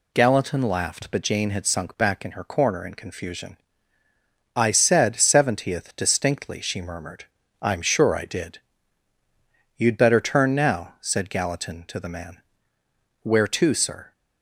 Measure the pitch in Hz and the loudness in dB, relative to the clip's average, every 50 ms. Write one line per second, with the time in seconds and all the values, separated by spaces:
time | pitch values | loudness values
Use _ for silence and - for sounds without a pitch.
0 | _ _ _ - 120 123 135 135 127 - - 135 131 110 90 90 87 82 - - | _ _ _ 4 6 6 6 4 2 0 -2 -2 0 0 -2 -2 -4 -6 -8 -12
1 | - - - 101 - - 107 104 107 104 98 101 - - - 101 92 92 - - | -12 -6 -6 -4 -2 -2 -2 0 0 -2 -4 -4 -2 -2 -2 -2 -4 -6 -2 0
2 | 113 101 95 _ - 87 - 82 - _ - - 143 117 95 87 90 92 90 - | 0 0 0 _ -10 -14 -12 -12 -14 _ 0 0 0 0 0 -4 -10 -12 -14 -14
3 | - 92 - - 101 90 87 - 92 92 90 _ _ _ _ _ _ _ _ _ | -16 -16 -12 -10 -10 -8 -8 -10 -12 -14 -16 _ _ _ _ _ _ _ _ _
4 | _ _ _ _ _ _ _ _ _ _ _ 120 113 110 107 - - - 185 165 | _ _ _ _ _ _ _ _ _ _ _ 0 2 2 4 2 4 4 6 4
5 | 127 107 117 - - - - 147 139 131 107 - - - 90 85 - - - - | 4 2 2 0 2 6 6 4 4 4 -2 -4 -4 -6 -6 -6 -8 -12 -10 -4
6 | 98 - - - - 139 143 - - - 87 87 - - - 101 87 87 85 85 | -2 0 0 2 0 -2 -2 -2 -8 -14 -12 -10 -8 -8 -8 -6 -8 -8 -10 -12
7 | 80 - 87 - - _ _ _ _ _ _ _ - 113 98 87 85 - - - | -12 -14 -16 -16 -20 _ _ _ _ _ _ _ -4 -4 -2 -2 -2 -2 2 2
8 | 151 113 80 82 85 - - 92 82 - - - _ _ _ _ _ _ _ _ | 2 2 2 -2 -6 -6 -8 -8 -8 -10 -14 -20 _ _ _ _ _ _ _ _
9 | _ _ _ _ _ _ _ _ _ _ _ _ _ _ _ _ 113 120 110 - | _ _ _ _ _ _ _ _ _ _ _ _ _ _ _ _ 0 0 4 4
10 | 123 117 117 110 - - - 143 135 131 135 143 147 143 101 87 87 - _ _ | 4 6 6 4 2 2 2 2 2 2 2 0 0 0 0 -2 -8 -14 _ _
11 | - - - 101 92 - - 95 90 87 87 - - - 85 82 85 - - 101 | -8 -4 -4 -4 -4 -2 -4 -4 -2 -2 -4 -6 -8 -10 -10 -12 -14 -10 -10 -10
12 | 87 87 87 85 85 87 90 _ _ _ _ _ _ _ _ _ _ _ _ _ | -8 -8 -10 -10 -12 -14 -18 _ _ _ _ _ _ _ _ _ _ _ _ _
13 | _ _ _ _ _ 110 110 110 107 98 - - 175 160 113 - - - 82 90 | _ _ _ _ _ 2 4 4 4 2 2 2 2 2 2 0 -2 -4 -6 -12
14 | - _ _ _ _ _ _ _ | -16 _ _ _ _ _ _ _